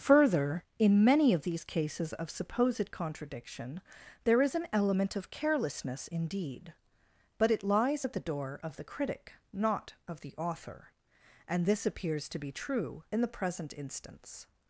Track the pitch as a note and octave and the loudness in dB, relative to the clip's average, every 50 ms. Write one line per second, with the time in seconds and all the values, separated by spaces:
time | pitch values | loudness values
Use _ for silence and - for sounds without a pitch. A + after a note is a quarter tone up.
0 | - - C#4 D4 D4 B3 F3+ D3 C#3 C#3+ D3+ F3 - _ _ _ A3+ G#3 G3+ G3+ | 8 8 8 8 10 6 4 2 2 0 -2 -6 -8 _ _ _ 4 6 8 8
1 | G#3+ B3 C#4 D#4 D4+ C4 F#3+ D3+ - F#3 E3+ E3 - - - E3+ D3+ D3+ - - | 8 8 6 6 6 4 4 4 2 -2 -4 -4 -8 -4 -2 -2 -2 -2 -2 -4
2 | E3+ D#3 - - E3 D#3 - - F3+ - - - B3 B3+ A#3+ - D3+ - - - | -4 -4 -4 -8 -8 -8 -6 -8 -8 -6 0 2 2 2 2 -2 -4 -6 -4 -8
3 | F3 D#3+ D3+ - D#3 C#3+ C#3 A#2+ - - - - A#2+ B2 D3 F#3 _ - - - | -6 -6 -6 -10 -10 -10 -10 -12 -12 -14 -12 -10 -10 -10 -10 -12 _ -16 -20 -20
4 | - - - _ _ A3+ A3+ B3 C#4 C#4 - E4 F4 - - G#3 G3+ G3 G3 F#3+ | -20 -20 -20 _ _ 4 4 4 4 2 0 -4 -4 0 0 0 2 2 2 2
5 | G3 G3 - G3+ - _ - - - D4+ D#4 C#4+ G#3 C#3+ - - - C3+ B2+ C#3 | 0 0 -2 -6 -8 _ -10 -4 -2 0 0 0 0 -2 -4 -6 -8 -8 -8 -8
6 | - - F3 E3 E3 D#3 F#3+ G3 F3+ C#3+ B2 - - - - _ _ _ _ _ | -10 -8 -4 -4 -4 -4 -4 -6 -6 -6 -8 -10 -14 -18 -20 _ _ _ _ _
7 | _ _ _ _ _ _ _ _ A3 A3 A3+ - - G3 G3+ G#3 A#3 C4+ D4+ C#4+ | _ _ _ _ _ _ _ _ 2 2 2 0 0 2 2 2 2 2 0 -2
8 | - B3 - E3 - E3+ D3 C#3+ C#3 C3+ C#3 - - D#3+ - - E3 - - - | -4 -4 -6 -4 -4 -4 -4 -4 -4 -6 -8 -8 -10 -10 -10 -10 -14 -14 -6 -4
9 | C#4+ A#3 - - _ - - _ _ _ - F#3+ G#3+ A3 G#3 - - - - _ | -4 -4 -4 -8 _ -20 -20 _ _ _ -6 -2 0 0 0 -2 -6 -14 -20 _
10 | _ - E3+ D3+ - C#3 - - D#3+ F3 D#3+ - - - F2+ - - - _ _ | _ -12 -12 -10 -10 -12 -8 -6 -6 -6 -6 -6 -10 -14 -14 -14 -18 -20 _ _
11 | _ _ _ _ _ _ _ _ _ - E3+ F3 F3 F#3 G#3+ G#3 - G#3 - - | _ _ _ _ _ _ _ _ _ -4 -2 0 2 2 2 2 0 -4 -4 -2
12 | - D#3+ D#3 D3+ - - - D#3 D3 C#3 - - - - C#4 A#3+ D#3+ A#2+ B2 D#3 | -4 -2 -2 -4 -6 -8 -8 -8 -8 -8 -10 -10 -6 -4 -2 -2 -2 -4 -8 -12
13 | - _ - A3+ A#3+ A#3 - - G3 F3+ F3 - D#3+ C#3+ - - C#3+ C3+ - - | -10 _ -2 -2 -2 -2 -2 -4 -4 -4 -4 -6 -10 -10 -8 -10 -10 -10 -10 -12
14 | - - - - - - - - - _ _ _ _ | -14 -14 -18 -18 -20 -20 -20 -20 -20 _ _ _ _